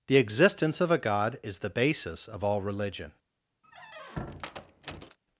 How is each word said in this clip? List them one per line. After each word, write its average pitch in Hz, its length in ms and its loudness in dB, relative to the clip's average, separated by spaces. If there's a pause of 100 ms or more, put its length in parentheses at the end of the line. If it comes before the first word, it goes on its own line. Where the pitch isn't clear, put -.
The 135 100 6
existence 147 640 4
of 180 80 2
a 170 80 4
God 107 460 0
is 104 160 -8
the 104 100 -6
basis 113 640 0
of 107 140 -8
all 104 180 2
religion. 101 520 -6 (2250)